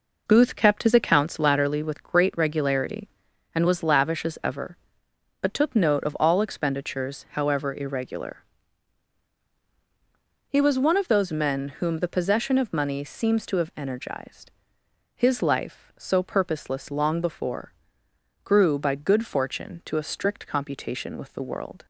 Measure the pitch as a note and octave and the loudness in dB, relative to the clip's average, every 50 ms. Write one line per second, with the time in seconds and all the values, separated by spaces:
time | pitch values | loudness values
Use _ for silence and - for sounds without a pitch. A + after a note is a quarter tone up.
0 | _ _ _ _ _ - G#3+ A3+ B3 - - - - G#3 G#3 _ - A3 A3+ A#3+ | _ _ _ _ _ 6 6 6 6 4 2 4 4 4 4 _ 2 4 4 4
1 | - - F3 D3 D3 C#3+ - - D3+ D3 C#3+ C#3+ C#3+ C#3+ D3 D3+ D#3 D#3 D3 - | 4 4 2 2 2 0 -2 0 2 2 2 2 2 0 0 -2 -4 -4 -6 -8
2 | _ - - F3 F#3 F#3 - E3 D#3+ D#3 D3+ D#3+ C#3+ C#3 C#3 C3+ C3 - - - | _ 0 2 2 2 2 0 0 -2 0 0 0 0 0 0 0 -2 -4 -6 -10
3 | - _ _ _ _ _ _ _ _ _ _ D#3+ E3+ E3+ F3+ - E3 D#3+ D3+ - | -10 _ _ _ _ _ _ _ _ _ _ 2 2 2 2 2 2 4 4 4
4 | C#3+ D#3 E3 - - E3+ D#3+ - - B2+ C3+ C#3 C#3 - F3 _ _ _ _ _ | 4 2 -2 -4 -4 -6 -6 -2 -4 -4 -4 -4 -10 -10 -12 _ _ _ _ _
5 | _ _ _ _ _ _ _ _ - G3+ _ - D4 D4+ - A3 F3+ D3+ D3 - | _ _ _ _ _ _ _ _ -6 -6 _ 0 -2 2 2 2 2 4 2 2
6 | - D3+ D3 - - E3 F3 G3 G#3+ G#3 - - D3+ C#3 C3+ C#3 C#3 - - C3+ | 0 -4 -2 2 2 4 4 2 0 -2 -4 -4 -2 -2 -2 -4 -6 -6 -6 -6
7 | C3 C3+ C#3 - - _ - D3+ C#3+ D3 C#3+ C#3+ D#3 C#3 C3+ - C#3 C3+ C#3+ B2+ | -6 -6 -8 -12 -16 _ -4 -2 0 0 0 0 -2 -4 -6 -6 -6 -6 -6 -6
8 | B2+ - - E2+ B1+ G#1+ - - _ _ _ _ _ _ _ _ _ _ _ _ | -6 -6 -8 -8 -8 -8 -10 -14 _ _ _ _ _ _ _ _ _ _ _ _
9 | _ _ _ _ _ _ _ _ _ _ _ _ _ _ _ _ _ _ _ _ | _ _ _ _ _ _ _ _ _ _ _ _ _ _ _ _ _ _ _ _
10 | _ _ _ _ _ _ _ _ _ _ - C#4+ C#4 D4 C4+ C4 B3+ D4+ F4 G4 | _ _ _ _ _ _ _ _ _ _ 0 2 4 4 2 2 2 2 2 2
11 | F#4 - A3+ G#3 G3 E3+ D#3 D#3 D3+ C#3+ C3+ C#3 C#3 C#3 - - F3+ E3+ E3 D#3+ | 2 2 2 2 2 0 -2 0 0 0 0 -2 -4 -6 -6 -4 -2 -2 0 -2
12 | F3 E3+ - F#3 F3 F3+ G3+ A#3 - - C4 C4 B3+ - - D#3 C#3+ C#3+ C#3 C#3 | -4 -2 -2 -2 0 2 0 0 0 0 0 0 0 0 -2 -2 -2 -2 -2 -4
13 | C#3+ - - - - A3 A3+ A3+ - - - F3+ D#3+ D#3+ _ D#3 C#3+ C3+ B2+ B2+ | -6 -8 -6 -2 0 0 0 0 -2 -2 -2 -2 -2 -2 _ -8 -6 -6 -6 -6
14 | - - G1+ G1+ G1+ - _ - - - _ _ _ _ _ _ _ _ _ _ | -8 -10 -10 -10 -12 -16 _ -20 -20 -20 _ _ _ _ _ _ _ _ _ _
15 | _ _ _ _ - B3+ B3+ - F3+ D#3 C3 B2+ - - - _ _ _ _ _ | _ _ _ _ 2 2 2 2 0 0 0 0 -2 -10 -14 _ _ _ _ _
16 | - - F#3+ F#3 F#3 - - G3 F#3 - D#3+ D3 - - C3+ C#3 - - C#3+ D3 | -4 0 0 0 0 2 0 0 0 0 -4 -6 -4 -6 -6 -6 -6 -8 -2 0
17 | D3 D3+ D#3+ E3+ E3 E3 - - C3+ B2+ A#2+ - - - _ _ _ _ _ _ | 0 0 0 0 -2 -4 -4 -4 -6 -6 -6 -6 -10 -14 _ _ _ _ _ _
18 | _ _ _ _ _ _ _ _ _ - G3 G#3 G3 E3 C#3+ C#3+ D3 C#3+ C3+ C#3+ | _ _ _ _ _ _ _ _ _ 2 4 4 6 4 2 0 0 -2 -4 -2
19 | D3 - G3+ A3 A3+ - - C#3+ C3 C3 - - - - - E3+ _ - - D#3 | 2 2 2 2 0 -2 -2 -2 -2 -2 -4 -10 -10 -12 -12 -14 _ -4 -4 -4
20 | D3+ - - - - G3+ - - - - - C#3+ C#3+ - C#3 - - - B2 - | -4 -6 -10 -4 -4 -4 -4 -4 -12 -4 -4 -4 -4 -4 -10 -8 -6 -8 -8 -6
21 | - - - D#2 - - _ - C3+ B2+ - - - - - F#3 - | -8 -8 -8 -10 -10 -10 _ -10 -8 -6 -6 -8 -8 -10 -12 -16 -20